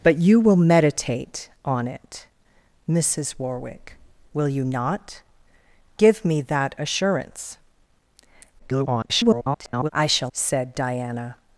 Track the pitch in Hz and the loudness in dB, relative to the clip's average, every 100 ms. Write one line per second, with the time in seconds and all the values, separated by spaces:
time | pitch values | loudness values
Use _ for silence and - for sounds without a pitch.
0 | 175 165 170 226 220 185 170 170 151 - | 4 4 6 6 6 6 6 6 4 0
1 | - 123 - - - _ - 127 120 131 | -6 -6 -8 -16 -18 _ -6 -4 -4 -10
2 | _ - - _ _ _ _ _ - 165 | _ -20 -20 _ _ _ _ _ -2 -2
3 | 156 - 143 - 127 123 127 - - - | 0 -4 -8 -8 -8 -8 -10 -16 -20 -20
4 | - _ _ 151 147 139 131 131 127 190 | -20 _ _ -4 -2 -2 -2 -2 -4 -6
5 | - - _ _ _ _ _ _ _ - | -10 -20 _ _ _ _ _ _ _ 4
6 | 220 214 170 156 135 147 135 - 147 - | 4 4 0 -2 0 -2 -2 -6 -6 -2
7 | 190 160 - - - - _ _ _ _ | -2 -2 -4 -14 -16 -18 _ _ _ _
8 | _ _ _ _ _ _ - 135 131 120 | _ _ _ _ _ _ -4 -2 0 -2
9 | - - 240 233 - 143 - 120 151 - | -2 0 2 2 -2 -6 -6 -4 -2 0
10 | 151 - 127 - - 139 127 123 127 123 | 0 0 -4 -6 -4 -2 -4 -4 -4 -4
11 | 120 120 120 - _ | -6 -8 -10 -14 _